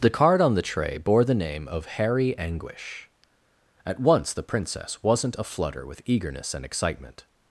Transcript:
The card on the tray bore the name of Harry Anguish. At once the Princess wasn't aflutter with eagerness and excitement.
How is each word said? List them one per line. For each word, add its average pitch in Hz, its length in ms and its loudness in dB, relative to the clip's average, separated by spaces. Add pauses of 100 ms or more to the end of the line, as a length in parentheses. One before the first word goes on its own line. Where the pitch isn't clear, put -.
The 117 80 6
card 175 320 4
on 135 140 6
the 87 80 2
tray - 340 -4
bore 104 260 4
the 123 120 2
name 76 320 -4
of 82 180 -6
Harry 123 500 0
Anguish. - 720 -8 (800)
At 95 140 -4
once 135 340 4
the - 80 -4
Princess - 640 -4
wasn't 117 340 2
aflutter 71 480 -4
with 67 220 -14
eagerness 87 480 -2
and 67 100 -8
excitement. 65 600 -6 (240)